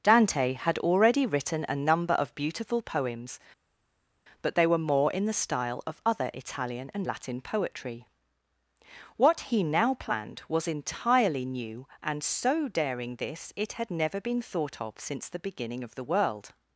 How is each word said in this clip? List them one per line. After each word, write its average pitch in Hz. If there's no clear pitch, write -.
Dante 196
had 160
already 226
written 156
a 139
number 160
of -
beautiful 190
poems, 123
but 135
they 170
were 165
more 147
in 196
the 214
style 123
of -
other 214
Italian 123
and 202
Latin 123
poetry. 131
What 302
he 214
now 185
planned -
was 160
entirely 160
new 123
and 151
so 294
daring 123
this 127
it 214
had 233
never 160
been 240
thought 151
of 110
since -
the -
beginning 120
of 113
the 127
world. 131